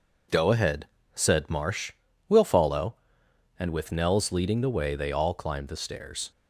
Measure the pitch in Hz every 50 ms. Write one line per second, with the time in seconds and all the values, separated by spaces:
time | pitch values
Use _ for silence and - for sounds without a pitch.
0 | _ _ _ _ _ _ - 82 80 95 117 110 107 78 73 76 - _ _ _
1 | _ _ _ - - - 90 78 73 - 82 73 76 82 - - - - - _
2 | _ _ _ _ _ _ 202 220 214 - - 92 80 76 71 73 80 110 - _
3 | _ _ _ _ _ _ _ _ _ _ _ _ 90 87 80 80 - - 82 82
4 | 85 87 95 107 - - 90 90 92 92 107 120 123 135 120 85 73 73 71 69
5 | 71 71 67 71 78 87 85 - - 80 73 71 71 67 80 - - - 67 64
6 | - - - - - - _ _ _